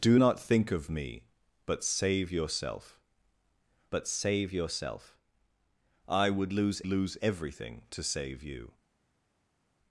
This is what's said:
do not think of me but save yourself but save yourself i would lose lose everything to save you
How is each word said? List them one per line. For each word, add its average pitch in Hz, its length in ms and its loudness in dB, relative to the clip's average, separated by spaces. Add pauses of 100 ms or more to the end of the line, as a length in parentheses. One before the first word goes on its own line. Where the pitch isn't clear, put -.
do 117 160 8
not 127 240 6
think 113 320 2
of 82 180 -2
me 69 340 -6 (440)
but 82 160 -2
save 95 480 0
yourself 76 720 -4 (920)
but 90 160 -2
save 101 460 0
yourself 78 680 -6 (920)
i 98 200 2
would 98 220 0
lose 101 340 0
lose 95 360 0
everything 71 720 -4
to 85 140 -10
save 67 400 -6
you 62 320 -12 (1160)